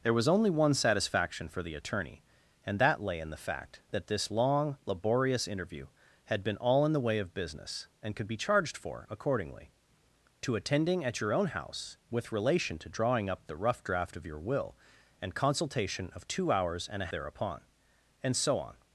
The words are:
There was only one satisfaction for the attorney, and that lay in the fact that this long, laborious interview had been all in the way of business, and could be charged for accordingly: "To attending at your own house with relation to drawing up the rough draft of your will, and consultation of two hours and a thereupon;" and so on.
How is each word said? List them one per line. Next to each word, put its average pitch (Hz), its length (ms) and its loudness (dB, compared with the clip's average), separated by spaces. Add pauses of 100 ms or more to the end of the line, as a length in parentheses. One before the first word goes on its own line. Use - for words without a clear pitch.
There 117 100 4
was 117 140 4
only 202 220 6
one 151 240 6
satisfaction 98 720 2
for 90 140 -6
the 85 140 -6
attorney, 80 480 -6 (420)
and 101 140 -2
that 139 240 4
lay 90 160 -2
in 80 100 -6
the - 160 -12
fact - 360 -8 (100)
that 101 160 -4
this - 240 -2
long, 139 460 2 (100)
laborious 120 600 2
interview 85 400 -8 (380)
had 104 180 -2
been 104 140 0
all 131 280 4
in 156 80 4
the 151 60 2
way 113 200 2
of 92 160 -6
business, - 520 -6 (140)
and 107 140 -6
could 104 120 -6
be 110 100 -4
charged 196 400 0
for - 340 -8
accordingly: 101 580 -4 (720)
"To 123 140 0
attending 156 500 0
at 120 160 -2
your 107 120 0
own 190 120 2
house - 520 -8 (120)
with 117 220 -4
relation 113 480 0
to 85 100 -12
drawing 110 400 2
up - 160 -4
the 78 100 -10
rough 110 280 0
draft 90 340 -2
of 85 80 -12
your 76 140 -8
will, 107 360 -2 (460)
and 95 140 -6
consultation 139 800 0
of - 120 -12
two 180 240 0
hours 87 380 0
and 98 140 -4
a 87 100 -4
thereupon;" 82 520 -6 (600)
and 131 140 0
so 127 240 2
on. 62 160 -8 (200)